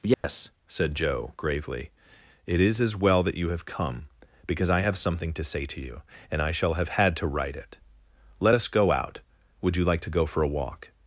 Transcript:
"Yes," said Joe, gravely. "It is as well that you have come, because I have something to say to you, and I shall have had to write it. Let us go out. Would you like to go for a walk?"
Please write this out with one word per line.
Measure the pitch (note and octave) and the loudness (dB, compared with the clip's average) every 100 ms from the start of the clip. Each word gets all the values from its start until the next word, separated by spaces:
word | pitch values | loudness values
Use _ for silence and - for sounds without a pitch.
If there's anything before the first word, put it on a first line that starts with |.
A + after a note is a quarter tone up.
"Yes," | G3+ - - - - _ _ | 2 0 2 -2 -2 _ _
said | - D#2+ | -2 -2
Joe, | D2 D2+ B1 A#1 - | 0 -2 -2 -6 -6
gravely. | D#2 D2 - B1 C2+ _ _ - - _ - | -4 -4 -4 -10 -10 _ _ -20 -20 _ -2
"It | F2+ | 4
is | G2 A2+ | 4 4
as | A#2 | 0
well | G#2 G2 F#2 | 4 4 4
that | F2+ - | 2 -2
you | E2+ | -4
have | E2+ | -4
come, | - - D#2+ A#1+ - _ - _ - | -6 -4 -4 -4 -12 _ -20 _ -6
because | F2 F2 | 0 2
I | F2+ | 2
have | G#2 F#2 | 2 0
something | - E2 E2 | 0 -2 -4
to | D#2 | -4
say | D#2 C#2+ C#2 | -4 -4 -4
to | - | -10
you, | C2 A#1+ - - - | -10 -14 -18 -20 -6
and | D#2 | -4
I | D#2 | -2
shall | D#2+ F2 | 0 0
have | E2 E2 | 0 -2
had | - G2 D#2+ | 2 2 2
to | D#2 | -4
write | C#2+ C#2 | -4 -4
it. | C2+ - - - - _ _ - - | -8 -14 -20 -20 -20 _ _ -20 0
Let | G#2 | 4
us | A#2 - | 4 2
go | G#2+ G2 | 2 4
out. | C2+ - - _ _ _ _ | 2 -2 -12 _ _ _ _
Would | F#2 | 0
you | F2 | 2
like | F2+ E2+ | 2 0
to | - | 0
go | E2+ D#2 | 0 0
for | - | 0
a | D2 | 0
walk?" | D2 B1 - - _ | 0 -4 -8 -20 _